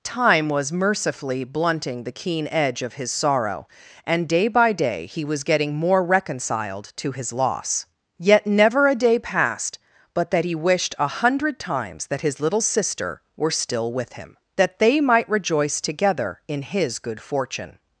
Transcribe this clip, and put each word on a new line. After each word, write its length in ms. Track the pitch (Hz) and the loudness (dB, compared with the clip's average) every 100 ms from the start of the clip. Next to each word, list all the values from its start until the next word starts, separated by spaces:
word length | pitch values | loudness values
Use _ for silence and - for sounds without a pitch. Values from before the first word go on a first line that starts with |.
Time 460 | - 247 240 170 151 | -10 0 4 4 4
was 220 | 143 139 | -2 -2
mercifully 720 | 175 196 208 165 - 139 131 | 0 0 0 -2 -4 -4 -4
blunting 600 | 127 147 165 160 147 123 | -4 -2 0 0 -4 -6
the 60 | 117 | -8
keen 360 | - 185 165 151 | -8 -4 -4 -2
edge 340 | 160 143 123 | 0 0 -2
of 140 | 123 | -8
his 160 | - 123 | -6 -6
sorrow, 560 | - 151 135 107 87 - - - - | -2 0 2 0 -4 -10 -20 -20 -14
and 220 | - 170 160 | -2 -2 2
day 200 | 165 226 | 2 4
by 260 | 233 233 | 4 2
day 320 | 185 135 92 | 2 0 -2
he 180 | 85 170 | -8 -6
was 200 | 147 151 | -4 -4
getting 320 | 135 151 147 | 0 0 0
more 280 | 147 170 190 | 0 2 2
reconciled 880 | 175 185 - 131 - 113 104 98 104 | 4 2 2 -8 -4 -4 -4 -8 -12
to 160 | - 143 | -8 -6
his 200 | 131 117 | -6 -8
loss. 540 | 120 127 87 - - - _ _ _ | -2 -2 -2 -4 -6 -8 _ _ _
Yet 300 | 175 208 208 | 4 4 6
never 400 | 208 214 247 285 | 4 4 6 2
a 80 | |
day 240 | 254 240 233 | 4 2 2
passed 580 | - 180 127 104 - - _ _ _ | 0 0 0 0 -8 -12 _ _ _
but 160 | - 170 | -4 0
that 140 | 175 | 0
he 100 | 175 | 0
wished 400 | 160 170 185 - - | 0 2 2 0 -2
a 80 | 143 | -2
hundred 500 | - 240 269 302 254 | 2 0 2 -2 -4
times 500 | 185 139 113 80 - | -4 -4 -4 -10 -6
that 120 | 139 | -2
his 220 | 156 135 | -2 0
little 180 | 151 208 | 0 0
sister 640 | - - 175 - 90 - _ - | 0 0 -2 -4 -6 -6 _ -4
were 140 | 160 | -2
still 420 | - - 120 117 | -2 -4 -4 -2
with 200 | 123 120 | -4 -8
him, 240 | - 76 - _ - | -12 -16 -18 _ 0
that 200 | 185 _ | 0 _
they 220 | 220 294 | 4 4
might 300 | 277 233 - | 4 2 2
rejoice 500 | 208 170 156 147 - | -2 0 0 0 -2
together 640 | - 151 196 151 104 87 - | -6 0 0 0 -4 -6 -8
in 140 | 147 | -8
his 360 | 139 196 147 107 | -4 -2 -2 -4
good 220 | 120 110 | -8 -10
fortune. 580 | - 143 127 - 90 - _ _ | -4 -4 -4 -8 -12 -16 _ _